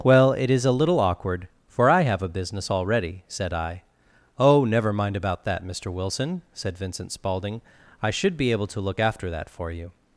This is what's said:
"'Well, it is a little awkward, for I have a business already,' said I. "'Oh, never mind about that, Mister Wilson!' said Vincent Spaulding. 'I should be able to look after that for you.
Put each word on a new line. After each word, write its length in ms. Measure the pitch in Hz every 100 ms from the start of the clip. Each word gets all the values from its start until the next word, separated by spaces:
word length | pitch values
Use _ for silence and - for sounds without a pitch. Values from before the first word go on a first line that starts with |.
"'Well, 280 | 131 131 135
it 180 | 127 131
is 160 | 131
a 60 | 131
little 280 | 127 160 175
awkward, 480 | 95 90 95 90 87 _ _
for 180 | - 123
I 140 | 180
have 220 | 139 95
a 60 | 92
business 420 | 92 90 101 -
already,' 500 | 98 92 117 85 92 _
said 260 | - 92
I. 300 | 85 82 87 _ _ _ _ _ -
"'Oh, 260 | 135 143
never 260 | 123 113 110
mind 240 | 104 101
about 300 | 98 95 87
that, 180 | 107 87
Mister 300 | 90 90 98
Wilson!' 500 | 90 95 - 139 180 _
said 240 | - 101 87
Vincent 340 | 95 - 95
Spaulding. 480 | - 98 95 101 113 _ _ - _
'I 80 | 110
should 280 | 107 196 165
be 140 | 127
able 160 | 110 101
to 120 | -
look 220 | 98 95
after 300 | 110 - 92
that 180 | 78 -
for 220 | - 82
you. 200 | 85 85 _ _